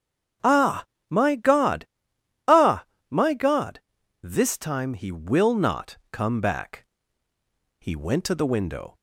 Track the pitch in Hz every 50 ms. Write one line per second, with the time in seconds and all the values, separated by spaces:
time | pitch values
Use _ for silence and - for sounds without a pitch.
0 | _ _ _ _ _ _ _ _ - 240 285 285 277 208 - - - _ _ _
1 | _ _ 156 202 262 294 294 233 - 262 277 294 269 165 82 78 - _ _ _
2 | _ _ _ _ _ _ _ _ _ - 311 330 302 214 113 92 - _ _ _
3 | _ _ 127 165 247 320 302 233 - 277 302 277 - 107 - - _ _ _ _
4 | _ _ _ _ - 87 92 113 170 - - - - 156 143 131 131 131 123 95
5 | 104 95 87 82 78 90 120 170 208 226 247 214 170 110 76 62 - - - -
6 | _ _ - - 107 110 120 113 101 101 80 64 - - - - _ _ _ _
7 | _ _ _ _ _ _ _ _ _ _ _ _ _ _ _ _ _ 98 82 73
8 | 73 85 120 180 185 - 185 151 156 131 123 107 98 82 71 64 50 - _ _